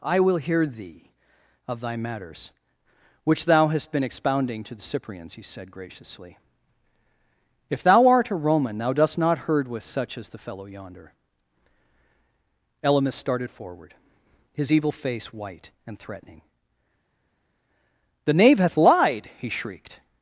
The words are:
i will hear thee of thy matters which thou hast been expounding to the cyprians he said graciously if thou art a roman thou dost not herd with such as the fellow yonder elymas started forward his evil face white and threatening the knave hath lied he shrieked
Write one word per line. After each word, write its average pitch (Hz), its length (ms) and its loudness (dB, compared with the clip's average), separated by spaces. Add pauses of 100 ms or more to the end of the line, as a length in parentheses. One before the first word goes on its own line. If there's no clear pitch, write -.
i 165 160 0
will 185 180 4
hear 165 280 0
thee 107 460 -14 (560)
of 120 120 -6
thy 117 160 -6
matters 113 540 -10 (720)
which 156 220 0
thou 160 220 6
hast 151 240 -4
been 143 120 -2
expounding 127 600 -2
to - 100 -14
the 107 80 -16
cyprians 90 540 -10
he 110 80 -18
said 95 260 -14
graciously 92 680 -18 (1300)
if 135 140 -4
thou 220 240 8
art 247 240 4
a 208 40 -2
roman 147 440 0
thou 120 140 -2
dost 151 260 2
not 165 260 0
herd 147 220 0
with 117 160 -8
such - 340 -8
as 110 120 -14
the 107 100 -16
fellow 98 260 -12
yonder 92 480 -18 (1700)
elymas 139 300 2
started 123 380 -6
forward 90 440 -16 (600)
his 143 180 -2
evil 151 200 2
face - 420 -8
white 101 360 -14 (160)
and 110 140 -14
threatening 85 400 -16 (1800)
the 151 80 2
knave 220 240 8
hath 180 220 2
lied 196 580 6
he 117 140 -8
shrieked - 500 -12 (200)